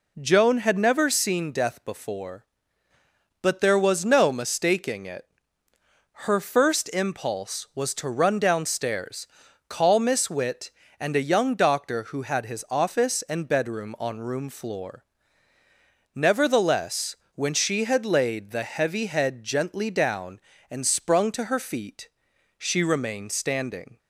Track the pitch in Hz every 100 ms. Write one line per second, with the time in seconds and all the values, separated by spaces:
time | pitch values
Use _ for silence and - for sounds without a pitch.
0 | _ - 135 185 226 247 220 196 220 262
1 | 294 - - 180 160 131 120 - - 104
2 | - 98 92 92 _ _ _ _ _ _
3 | _ _ _ _ 185 185 196 196 196 180
4 | 196 277 160 127 123 - 170 185 139 101
5 | 98 90 _ _ _ _ _ _ _ _
6 | _ - - 202 - 247 294 311 - 180
7 | 196 175 131 95 98 - - - 135 -
8 | 143 120 175 214 196 165 160 - 127 104
9 | 92 - - _ _ _ _ - 170 214
10 | 233 254 - 151 123 - - _ _ _
11 | 147 143 139 185 262 220 170 143 - 117
12 | 110 143 127 135 113 113 - 131 175 -
13 | 254 - - 160 151 139 117 110 107 113
14 | 117 110 117 127 139 - 120 101 92 127
15 | _ _ _ _ _ _ _ _ _ _
16 | _ 135 156 208 294 247 175 120 85 -
17 | - - _ - 143 151 - 202 220 262
18 | 220 156 123 110 101 117 113 - 160 202
19 | 214 156 135 127 110 139 180 196 220 185
20 | 139 101 90 98 _ _ _ 127 131 -
21 | - 170 214 214 214 254 - 131 104 -
22 | - _ _ _ _ _ - 180 165 156
23 | 117 104 104 - - 135 131 98 - 117